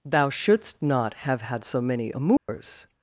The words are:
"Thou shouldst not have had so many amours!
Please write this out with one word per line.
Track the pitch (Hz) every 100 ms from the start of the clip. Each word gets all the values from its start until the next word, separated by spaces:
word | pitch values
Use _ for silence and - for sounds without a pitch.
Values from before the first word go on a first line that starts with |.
"Thou | 143 147 143
shouldst | - - 214 - -
not | 147 131 113
have | - 143 127
had | 110 120
so | - 127
many | 123 120 110
amours! | - 151 269 - 110 - - - _